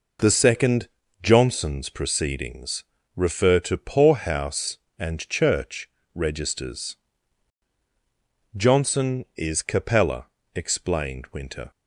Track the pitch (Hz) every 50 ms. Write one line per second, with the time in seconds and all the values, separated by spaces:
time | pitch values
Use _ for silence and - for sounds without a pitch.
0 | _ _ _ - - 107 - - - 123 113 - - 123 123 120 - _ _ _
1 | _ _ _ _ 90 90 110 120 127 123 - - - 76 71 69 65 - _ -
2 | 73 - - - 82 71 69 67 65 58 62 64 62 - - - - _ _ _
3 | _ _ _ - 90 85 - - 101 92 90 90 - - 95 - _ - - 139
4 | 143 156 151 110 - 87 78 71 71 71 - - - - - _ _ _ _ -
5 | 87 82 82 80 - _ - - 160 143 101 69 64 _ - - - _ _ _
6 | _ _ _ 85 82 78 76 76 76 - - - 65 62 58 - - - - _
7 | _ _ _ _ _ _ _ _ _ _ _ _ _ _ _ _ _ _ _ _
8 | _ _ _ _ _ _ _ _ _ _ - 101 95 123 131 143 139 - - 139
9 | 131 131 127 127 - _ _ - 80 80 80 78 - - - 98 - - 117 110
10 | 98 78 64 62 - _ _ _ _ _ _ 90 82 - - - _ 87 87 78
11 | 73 67 65 65 65 _ - 76 69 65 - - 60 62 _ _ _